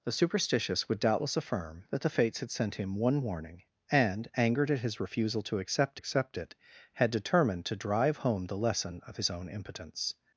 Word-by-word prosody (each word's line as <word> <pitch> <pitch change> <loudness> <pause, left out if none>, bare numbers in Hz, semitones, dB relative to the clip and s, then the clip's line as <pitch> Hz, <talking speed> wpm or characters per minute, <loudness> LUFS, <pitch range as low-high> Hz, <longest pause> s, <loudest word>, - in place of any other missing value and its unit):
The - - -3
superstitious 165 - +2
would - - 0
doubtless 115 +8 +2
affirm 90 - -4
that - - -2
the 160 - +2
Fates 115 -6 +2
had 130 - -6
sent 110 -5 -2
him 95 -2 -4
one 125 +7 +3
warning 85 - -7 0.3
and, 115 -6 +4
angered 125 +5 +3
at 145 - +2
his 115 -3 -3
refusal 110 +2 -1
to 105 - -2
accept 140 +9 0
accept 130 -1 -2
it, - - -8 0.4
had 120 - +3
determined 110 - +2
to 110 - -2
drive 115 +9 +1
home 110 -9 0
the 95 +1 -6
lesson 100 -6 -1
of - - -14
his - - +2
own 85 +1 -8
impotence. 100 -2 -6
115 Hz, 190 wpm, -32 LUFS, 95-130 Hz, 0.4 s, and